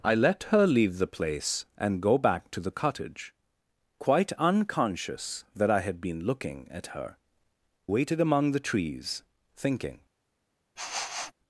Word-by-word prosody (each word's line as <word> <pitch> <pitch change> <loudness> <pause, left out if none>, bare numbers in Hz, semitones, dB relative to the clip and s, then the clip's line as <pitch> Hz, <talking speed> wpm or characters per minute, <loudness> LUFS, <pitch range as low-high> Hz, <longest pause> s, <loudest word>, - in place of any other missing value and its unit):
"I 110 +1 +4
let 115 +12 +3
her 210 -2 +7
leave 110 - +4
the 95 - -1
place 75 -4 -2
and 100 -3 -1
go 105 - +5
back - - +1
to - - -6
the - - -5
cottage, - - -5 0.6
quite 180 -1 +3
unconscious 170 - 0
that 105 +1 +2
I 100 -3 +4
had 95 -3 -6
been 85 -2 -6
looking 75 - -4
at - - -10
her. - - -9 0.7
waited 145 - 0
among 145 -3 +4
the 140 0 -2
trees, 75 -8 -3 0.3
thinking. 135 -4 -3
110 Hz, 135 wpm, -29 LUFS, 90-150 Hz, 0.7 s, her